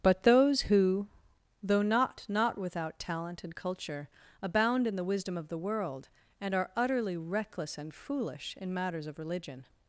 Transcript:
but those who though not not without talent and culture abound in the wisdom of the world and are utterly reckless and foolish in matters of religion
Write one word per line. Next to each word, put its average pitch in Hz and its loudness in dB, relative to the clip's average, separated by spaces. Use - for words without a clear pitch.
but 190 6
those 262 8
who 196 4
though 202 2
not 220 0
not 214 0
without 170 -4
talent 170 -6
and 170 -10
culture 151 -6
abound 233 2
in 202 -4
the 185 -4
wisdom 185 -2
of 156 -8
the 165 -6
world 180 -6
and 196 -4
are 185 0
utterly 240 0
reckless 170 -6
and 151 -10
foolish 180 -6
in 185 -8
matters 180 -4
of 151 -10
religion 160 -8